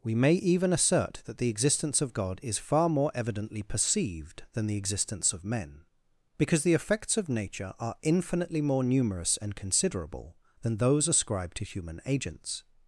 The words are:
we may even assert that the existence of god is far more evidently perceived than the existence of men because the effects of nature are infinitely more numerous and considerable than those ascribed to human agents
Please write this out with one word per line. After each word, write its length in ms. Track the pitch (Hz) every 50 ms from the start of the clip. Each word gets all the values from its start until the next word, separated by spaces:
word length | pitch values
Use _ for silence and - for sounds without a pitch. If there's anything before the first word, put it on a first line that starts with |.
| -
we 120 | 113 113
may 180 | 117 127 143 170
even 400 | 190 - 175 180 180 185 185 180
assert 480 | - - - 190 147 113 - - - -
that 120 | - 113
the 120 | - 123 120
existence 520 | 107 107 127 143 139 - - 151 131 -
of 120 | 151 120 -
god 260 | 113 98 92 92 -
is 160 | - 123 101
far 320 | - - - 143 156 170 170
more 220 | 160 139 139 151 -
evidently 480 | 127 113 117 101 104 107 110 - 107
perceived 800 | 104 - - 101 - - - 214 175 107 85 80 76 76 - - - - _
than 120 | 120 107
the 120 | 107 104
existence 560 | 104 98 - 104 95 - - 110 87 - - -
of 100 | 87
men 440 | 87 101 120 113 85 71 69 76 - _ _ _ _ _ _ _ _ _ _
because 260 | - 156 - 175 156
the 120 | - 180 165
effects 420 | 151 - - 202 214 - - -
of 120 | 220 196 156
nature 460 | 123 110 101 90 - - 101 95 - -
are 180 | 117 117 - _
infinitely 580 | - 156 165 185 180 - 175 175 180 170 165 156
more 240 | 147 143 135 135 127
numerous 520 | 123 127 135 123 110 95 87 82 - -
and 200 | - 104 104 101
considerable 800 | - - 95 - - - 185 - 95 80 76 - 62 - - - _ _ _ _ _
than 160 | - 117 113
those 320 | 101 123 127 143 151 151 175
ascribed 480 | - - - - 107 92 90 85 -
to 80 | - 104
human 360 | - - 101 85 82 82 82 -
agents 560 | - 139 135 - 90 76 - - - - - - _ _ _ _